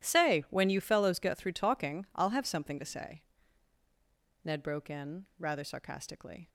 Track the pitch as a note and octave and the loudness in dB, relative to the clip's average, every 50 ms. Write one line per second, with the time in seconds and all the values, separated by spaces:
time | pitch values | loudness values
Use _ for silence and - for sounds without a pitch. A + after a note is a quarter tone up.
0 | - - - E4 F4 D4+ G3+ D3+ C#3+ _ - F#3+ F#3+ G3 F#3+ G3 - - A3 G#3 | -4 4 6 6 6 8 6 4 2 _ 2 4 4 4 4 2 2 4 4 6
1 | G3+ F#3+ F3 - - F#3 - - - F#3+ F3 - - G#3 C4 - - C#3+ D3 F3 | 6 4 2 2 0 -2 -2 -2 -4 -6 -4 0 2 2 2 2 -2 -6 -6 -8
2 | G3 _ _ - F3+ G3 A3+ C#4 C4 - - D#3+ C#3+ - C#3+ C#3+ C3+ - - - | -10 _ _ 0 0 2 2 0 -2 -2 -4 -4 -4 -4 -8 -8 -8 -10 -10 -10
3 | - - - D#3 _ _ _ _ _ _ _ _ _ _ _ _ _ _ _ _ | -10 -10 -14 -18 _ _ _ _ _ _ _ _ _ _ _ _ _ _ _ _
4 | _ _ _ _ _ _ _ _ _ E3 D#3 D3 C#3 D#3 D3 D3+ C#3+ - D3 C#3+ | _ _ _ _ _ _ _ _ _ -4 -4 -4 -2 -4 -4 -4 -6 -8 -8 -8
5 | C#3+ C#3+ D#3 F#3 G3 _ _ - - D3+ D3+ C#3+ C#3+ - - B2+ - - - C#3+ | -8 -8 -10 -12 -12 _ _ -6 -4 -4 -4 -4 -6 -8 -10 -10 -10 -10 -10 -10
6 | - - D#3 _ - - - - E3 _ | -10 -14 -14 _ -14 -16 -14 -16 -16 _